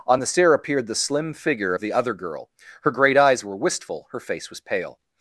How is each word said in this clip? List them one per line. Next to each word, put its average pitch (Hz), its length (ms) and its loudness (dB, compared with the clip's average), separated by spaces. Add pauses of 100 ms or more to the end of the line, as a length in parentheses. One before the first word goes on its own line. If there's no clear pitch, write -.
On 127 120 4
the 131 80 -4
stair 175 280 4
appeared 135 320 -2
the 107 80 -8
slim 147 400 -4
figure 104 400 -2
of 90 100 -2
the 107 120 -4
other 123 200 -2
girl. 82 360 -10 (340)
Her 147 80 2
great 135 260 4
eyes 135 260 6
were 101 120 -10
wistful, 98 560 -4
her 123 80 -10
face - 300 -8
was - 120 -16
pale. 85 380 -6 (220)